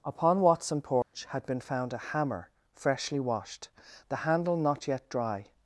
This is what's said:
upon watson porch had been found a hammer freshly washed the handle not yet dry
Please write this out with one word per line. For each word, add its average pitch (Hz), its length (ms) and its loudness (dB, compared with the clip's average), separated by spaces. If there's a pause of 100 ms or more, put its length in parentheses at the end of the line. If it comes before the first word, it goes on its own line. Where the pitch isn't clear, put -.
upon 170 380 2
watson 165 400 4
porch - 440 -2
had - 200 -6
been 127 160 -4
found 127 320 -4
a 120 40 -8
hammer 131 520 -4 (240)
freshly 139 460 -2
washed 117 500 -4 (400)
the 131 80 -4
handle 170 400 2
not 147 300 0
yet 131 220 -2
dry 110 420 -4 (140)